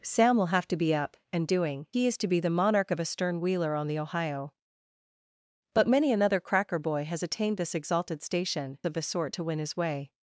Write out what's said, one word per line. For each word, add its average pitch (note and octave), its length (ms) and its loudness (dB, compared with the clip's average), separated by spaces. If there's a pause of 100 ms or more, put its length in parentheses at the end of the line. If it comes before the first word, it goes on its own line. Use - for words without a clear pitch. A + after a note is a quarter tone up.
Sam A#3+ 360 4
will F#3+ 100 4
have F3+ 220 2
to F3 80 0
be D#3 160 2
up D3 240 -2 (140)
and E3 160 0
doing, D#3 440 0
he B3 160 2
is A#3+ 120 2
to G3 100 -2
be F3 120 4
the E3+ 100 0
monarch F#3+ 400 2
of E3 100 0
a E3 40 -2
stern F3 360 -2
wheeler F3 340 0
on D3+ 120 -2
the D3+ 120 -2
Ohio; D3+ 540 -4 (1200)
but A3 120 4
many C4+ 260 4
another G3+ 280 2
"cracker" F#3+ 380 -2
boy D3+ 260 -2
has D#3+ 180 -4
attained G#3 340 -2
this F3+ 180 -4
exalted E3+ 480 -2
station, D3+ 640 -4
of E3 80 0
the D#3+ 80 -2
sort D#3+ 320 -2
to F3 100 -6
win D#3+ 160 -2
his D3+ 180 -6
way. D3+ 340 -4 (180)